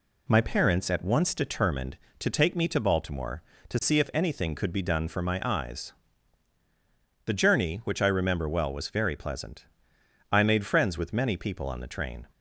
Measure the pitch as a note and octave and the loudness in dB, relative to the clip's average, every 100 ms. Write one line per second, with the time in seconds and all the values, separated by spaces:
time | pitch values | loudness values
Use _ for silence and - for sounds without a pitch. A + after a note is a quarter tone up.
0 | _ _ - A2+ - A3 C3+ F2+ - F2+ | _ _ 4 4 4 2 4 2 2 -2
1 | F2+ B2 F3 - C#3 - G2+ C2+ C2 - | 2 2 0 -2 -4 0 0 0 -6 -10
2 | - _ A#2+ - E3+ F3+ E3 C#3+ G#2 E2 | -20 _ -4 2 2 2 -2 0 2 2
3 | - C#2 A#1+ C2+ _ - - A#2 - D3+ | 0 -6 -6 -8 _ -20 -6 -4 2 2
4 | D3 D3+ E3 - E2 D2 F#2 G2 F2+ D#2+ | 2 0 -2 -2 -4 -2 -2 -2 0 0
5 | D#2+ - F2+ F#2 B2 F#2 A#1+ A#1+ - _ | 0 -2 -4 -2 -2 -4 -6 -10 -14 _
6 | _ _ _ _ _ _ _ _ _ _ | _ _ _ _ _ _ _ _ _ _
7 | _ _ - G2 G3 F3 E2+ F#2 G2+ F#2+ | _ _ -4 2 4 4 2 -2 -4 0
8 | G2+ F#2+ F#2 F2 D#2 E2+ D2 C#2 - G#2+ | 2 2 2 0 0 0 -2 -4 -4 -2
9 | G#2+ C#2+ D2+ C2 A1 - _ _ _ _ | -2 -4 -6 -6 -10 -16 _ _ _ _
10 | _ _ _ G#2 G#2+ A2 G2+ E3+ A2+ E2 | _ _ _ 4 4 2 4 2 2 0
11 | E2+ A2 C3 F#2 A2 F#2 C2+ B1 B1 - | -2 0 -2 -2 -4 -4 -6 -6 -8 -6
12 | C2+ B1 - _ | -6 -8 -16 _